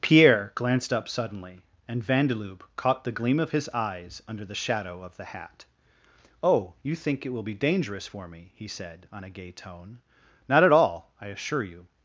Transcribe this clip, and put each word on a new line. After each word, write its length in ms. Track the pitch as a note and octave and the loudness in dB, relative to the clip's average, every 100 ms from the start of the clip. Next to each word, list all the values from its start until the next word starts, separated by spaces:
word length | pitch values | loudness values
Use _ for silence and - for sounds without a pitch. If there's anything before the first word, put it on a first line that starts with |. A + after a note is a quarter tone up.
Pierre 500 | - D#3 D#3 A2 G2+ | 8 10 10 8 0
glanced 360 | - B2 B2+ - | -2 0 0 0
up 160 | A#2 - | -4 -2
suddenly, 540 | - A2+ G2+ F#2 F#2 _ _ - | -6 -6 -8 -14 -18 _ _ -8
and 160 | A#2+ | -6
Vandeloup 600 | A2 C3 C#3+ A2+ G2 F#2 - | 0 2 2 0 -6 -12 -16
caught 280 | - B2+ C3 | -4 -2 0
the 80 | B2 | -4
gleam 280 | A2+ A#2+ D3 | -2 0 0
of 120 | D#3+ | 0
his 180 | D3+ - | -2 -2
eyes 480 | A#2+ A2 F2+ F2 - - | -4 -4 -6 -12 -18 -12
under 180 | A2 | -12
the 100 | G2 | -10
shadow 500 | G2+ - A2 F#2+ F2 | -8 -4 -4 -4 -12
of 120 | F2+ - | -14 -14
the 100 | F#2+ | -14
hat. 400 | F#2+ E2 _ - _ _ _ _ _ _ _ | -14 -16 _ -20 _ _ _ _ _ _ _
'Oh! 320 | F3 C#3+ F2+ _ | 2 2 0 _
you 120 | C#3 E3 | -8 -4
think 300 | D#3 C3+ C3+ | -4 -4 -4
it 40 | |
will 140 | B2 | -6
be 100 | G#2+ | -8
dangerous 520 | G2+ C#3+ F#3+ A#2 G2 | -2 0 0 -2 -6
for 240 | - G2+ F2 | -10 -12 -14
me,' 220 | E2 F2+ | -16 -20
he 140 | _ G#2 | _ -14
said, 380 | - F2+ E2 - | -10 -12 -14 -16
on 120 | G#2 | -14
a 60 | F#2+ | -14
gay 220 | F#2 F#2 | -14 -14
tone; 460 | F2 G2 F2 F#2 A#2+ _ _ _ _ - | -14 -16 -16 -18 -20 _ _ _ _ 4
'not 160 | C#3+ | 6
at 80 | F3 | 8
all, 380 | D3+ B2 E2+ _ _ | 8 6 0 _ _
I 80 | G2+ | -14
assure 360 | G2+ - D3+ | -10 -6 -4
you. 220 | G2 F2 F2 _ | -4 -10 -20 _